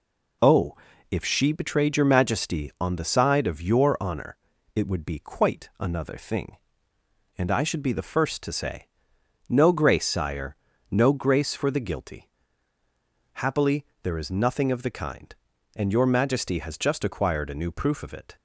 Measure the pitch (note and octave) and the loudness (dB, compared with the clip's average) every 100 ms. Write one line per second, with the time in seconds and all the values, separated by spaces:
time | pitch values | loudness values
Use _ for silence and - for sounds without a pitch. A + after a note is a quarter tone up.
0 | _ _ _ _ B2+ D3+ - - - _ | _ _ _ _ 6 6 2 -8 -20 _
1 | _ F2 - - C#3+ D#3 D#3+ D3 D3 D3 | _ -4 -2 0 0 0 -2 0 0 2
2 | C#3 C3 B2+ G#2+ - E2 C#2+ _ F2+ F2 | 4 6 4 0 -2 -4 -6 _ -4 -2
3 | F2 C3 C3 C#3+ A2 D2+ E2+ A#2 C#3+ - | 0 2 4 2 0 -4 0 4 4 0
4 | F#2+ D#2 - - _ _ _ - G2 F#2 | -4 -6 -10 -16 _ _ _ -4 -2 -4
5 | D#2 D#2 - - G3+ - - _ F#2+ E2+ | -4 -8 -8 0 0 0 -16 _ -4 -4
6 | D2+ - - A2 G1+ - _ _ _ _ | -6 -12 -6 -6 -6 -18 _ _ _ _
7 | _ _ _ - F2+ G2 D3+ D#3 C#3 G2 | _ _ _ -6 0 0 0 -2 -2 -4
8 | - E3 D#3 - - - - - - _ | -2 0 0 -4 -8 -6 -8 -8 -18 _
9 | _ _ _ _ _ B2 E3 E3 D3 F2 | _ _ _ _ _ 4 4 6 4 4
10 | - F#2 C#2+ C#2+ C2+ - _ _ _ G#2 | 0 -4 -4 -6 -10 -12 _ _ _ 2
11 | A#2+ C#3+ C3 C3+ D3 - C#3 C3+ A2+ D2 | 4 4 2 2 0 -4 -2 -2 -4 -8
12 | - - _ _ _ _ _ _ _ _ | -8 -18 _ _ _ _ _ _ _ _
13 | _ _ _ - C3 D3 C#3+ C#3+ _ _ | _ _ _ -4 -2 2 2 0 _ _
14 | F#2 D#2+ D2 F#2 A#2+ - C3+ B2 B2 - | -4 -4 -4 0 0 0 -2 -2 -4 -6
15 | D2+ C2 - - _ _ _ - G2+ A2 | -8 -10 -18 -20 _ _ _ -4 0 2
16 | B2+ B2+ C3+ B2+ - E2+ D#2+ - C#3+ D#3 | 4 2 0 -2 -4 -6 -6 -4 -4 -2
17 | G2 - F#2+ D#2 C#2+ C#2+ E2+ - C#3+ D3+ | -4 -2 -2 0 -4 -4 -6 -2 -4 -4
18 | - C#2+ - - | -8 -14 -18 -20